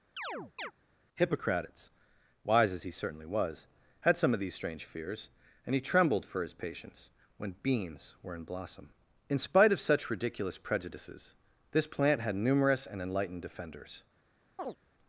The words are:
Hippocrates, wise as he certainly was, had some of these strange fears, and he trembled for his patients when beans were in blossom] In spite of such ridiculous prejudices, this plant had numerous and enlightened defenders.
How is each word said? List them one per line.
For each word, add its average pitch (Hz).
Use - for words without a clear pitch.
Hippocrates, 107
wise 107
as 87
he 90
certainly 78
was, 87
had 170
some 135
of 107
these 95
strange 80
fears, 85
and 127
he 135
trembled 143
for -
his 82
patients -
when 98
beans 98
were 90
in 82
blossom] 87
In 143
spite 202
of 170
such -
ridiculous 104
prejudices, -
this 156
plant 143
had 107
numerous 135
and 98
enlightened 92
defenders. 80